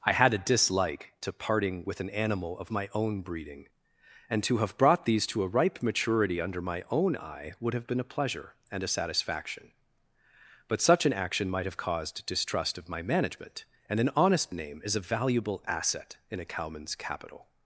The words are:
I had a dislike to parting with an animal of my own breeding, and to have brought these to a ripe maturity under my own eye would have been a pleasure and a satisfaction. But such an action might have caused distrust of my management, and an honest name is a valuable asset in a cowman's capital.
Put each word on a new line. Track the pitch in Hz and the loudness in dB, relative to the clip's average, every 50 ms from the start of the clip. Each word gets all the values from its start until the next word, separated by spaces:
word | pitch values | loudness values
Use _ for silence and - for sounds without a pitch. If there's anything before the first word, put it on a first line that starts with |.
| - | 2
I | 107 95 | 2 6
had | 92 127 131 113 | 8 6 6 6
a | 98 | 2
dislike | 92 - 127 113 - 92 92 95 92 82 73 - - - _ _ | 2 4 4 4 4 4 4 2 2 0 -2 -6 -12 -20 _ _
to | - 101 | -8 -8
parting | - _ - - 110 107 98 95 92 90 87 | -8 _ -2 0 2 2 2 0 -2 -2 -4
with | 95 92 - | -4 -4 -4
an | 95 98 | -6 -4
animal | 104 104 110 110 104 92 87 82 90 | -2 0 0 2 0 0 -2 -4 -6
of | - 92 - | -8 -6 -4
my | 110 101 98 98 - | -2 -2 -2 -2 -2
own | 107 110 110 107 98 | 0 0 0 -2 -4
breeding, | 87 92 85 82 76 73 71 71 - _ _ _ _ _ _ _ _ - - - - - | -6 -6 -6 -6 -8 -10 -12 -14 -16 _ _ _ _ _ _ _ _ -20 -20 -20 -6 -2
and | 113 107 - | -2 0 2
to | - 123 | 2 2
have | 107 110 98 - | 2 2 0 2
brought | - 131 143 170 - - | 6 6 6 6 6 4
these | - 113 107 - | 2 2 2 2
to | - - 113 95 | 0 0 -2 -2
a | |
ripe | 92 98 123 156 190 180 - - | 2 2 2 2 2 0 0 0
maturity | 113 104 - - 120 113 113 104 95 90 85 | 0 0 0 0 2 4 4 4 2 2 -2
under | 82 95 92 90 | -2 -2 -4 -4
my | 87 90 85 87 - - | -4 -4 -4 -4 -4 -2
own | - 143 185 190 139 | 0 2 2 2 0
eye | - 78 78 73 71 73 78 87 _ | -2 -6 -10 -12 -10 -12 -12 -10 _
would | 117 117 113 | -4 -2 -2
have | 120 117 | -2 -4
been | - 123 123 | -2 -2 -2
a | 123 - | -2 -4
pleasure | - - 143 127 - 78 69 - - _ _ _ | -4 -2 -2 -2 -4 -6 -10 -14 -20 _ _ _
and | 101 95 | -6 -4
a | 92 | -2
satisfaction. | 95 - 98 85 82 80 - - - 82 78 - - - - - - _ _ _ _ _ _ _ _ _ _ _ _ _ - - - - - _ | -2 -2 -2 -2 -2 -4 -4 -4 -4 -6 -6 -6 -10 -12 -12 -14 -20 _ _ _ _ _ _ _ _ _ _ _ _ _ -20 -20 -20 -20 -20 _
But | _ 110 - | _ -2 2
such | - - 175 170 - | 6 6 6 6 6
an | 147 117 | 2 2
action | 98 92 90 - - 101 95 | 2 -2 -2 -2 -2 -2 0
might | 92 95 90 | 0 0 -2
have | 92 - | -4 -6
caused | - - 92 85 82 80 - - - - | -4 -2 -2 -2 -2 -2 -6 -10 -10 -8
distrust | - 90 - - - - 92 80 - - 92 | -4 -2 -2 -2 0 -2 -2 -2 -2 -6 -8
of | 82 - | -8 -8
my | 85 82 85 | -6 -6 -2
management, | 98 143 185 139 85 - - 82 - _ - - _ _ _ _ | 0 0 0 0 -2 -4 -10 -14 -14 _ -18 -18 _ _ _ _
and | - 104 110 | -2 0 2
an | 120 139 - | 2 2 4
honest | 147 170 190 190 - - - | 4 4 6 4 2 0 -4
name | 90 85 78 73 73 78 - | -6 -8 -6 -8 -10 -8 -6
is | 104 101 | -2 -2
a | 107 | -2
valuable | 87 - 117 113 127 135 123 117 101 107 98 - - | -2 -2 -2 0 2 2 2 2 0 0 -4 -4 -2
asset | - 87 82 85 - - - - _ - _ _ _ | -4 -4 -2 -2 -2 -4 -4 -8 _ -20 _ _ _
in | 110 92 | -8 -8
a | 85 | -8
cowman's | - - - 82 78 80 76 76 78 - | -6 -6 -6 -6 -6 -6 -10 -8 -10 -10
capital. | - - - 73 73 - - 69 - - _ _ _ _ | -8 -6 -8 -8 -8 -8 -16 -16 -18 -20 _ _ _ _